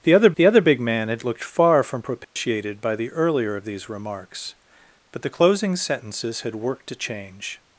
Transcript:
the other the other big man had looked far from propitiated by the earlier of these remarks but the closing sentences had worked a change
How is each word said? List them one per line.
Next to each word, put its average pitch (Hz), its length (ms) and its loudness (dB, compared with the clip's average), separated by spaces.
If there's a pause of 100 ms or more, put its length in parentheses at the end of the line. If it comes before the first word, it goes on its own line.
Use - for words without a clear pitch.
the 165 120 6
other 202 200 8
the 170 120 6
other 214 160 6
big 147 180 4
man 113 300 -2
had 117 160 -4
looked 120 180 -4
far 165 400 2
from 120 180 -6
propitiated 104 800 -6
by 110 140 -2
the 113 160 -6
earlier 147 460 -2
of 98 80 -10
these 104 240 -10
remarks 101 640 -12 (560)
but - 120 -12
the 143 80 -6
closing 190 440 2
sentences 113 680 -6
had 113 120 -8
worked 117 380 -8
a 120 40 -12
change 98 640 -12 (180)